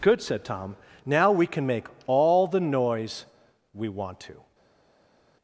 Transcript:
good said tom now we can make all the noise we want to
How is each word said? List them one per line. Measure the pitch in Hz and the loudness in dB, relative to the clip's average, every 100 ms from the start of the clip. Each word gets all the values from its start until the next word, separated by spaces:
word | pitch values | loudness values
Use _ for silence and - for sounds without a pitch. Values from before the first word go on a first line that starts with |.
good | 196 233 | 4 2
said | - 110 | 0 -6
tom | - 98 98 95 - - | -4 -10 -10 -14 -20 -14
now | - 147 196 | -2 2 4
we | 190 | 4
can | 170 165 135 | 2 0 -2
make | 117 - - - | -2 -4 -14 0
all | 131 156 180 190 | 2 4 4 2
the | 185 | 0
noise | 170 135 123 113 110 - - _ _ _ _ | 0 0 0 -2 -6 -12 -18 _ _ _ _
we | 98 110 | -8 -8
want | 98 95 92 | -6 -10 -12
to | - 78 _ _ _ _ _ _ _ _ _ _ | -20 -20 _ _ _ _ _ _ _ _ _ _